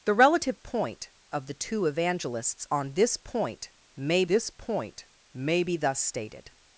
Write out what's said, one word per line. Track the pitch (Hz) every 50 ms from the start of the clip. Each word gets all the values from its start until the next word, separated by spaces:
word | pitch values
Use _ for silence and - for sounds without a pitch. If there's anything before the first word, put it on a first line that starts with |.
| _
The | 208 208
relative | 202 254 285 330 320 - 262 196
point | - - - - 226 165 117 98 - - - _ _ _ _
of | - 147 135
the | 135 143
two | _ - - 220 214 185
evangelists | 151 139 160 170 175 180 175 - 135 120 113 113 - - - - -
on | 147 143 139 139
this | 135 170 214 240 -
point | - _ - - 233 185 120 101 - - - _ _ _ _ _
may | - 135 147 170 185 185
this | 165 185 226 - -
point | - - - - 220 170 117 98 - - - _ _ _ _ _ -
may | 127 131 151 170 175 175
be | 175 175
thus | 160 151 139 135 -
stated. | - - - 123 110 107 - 127 - - - _ _ _ _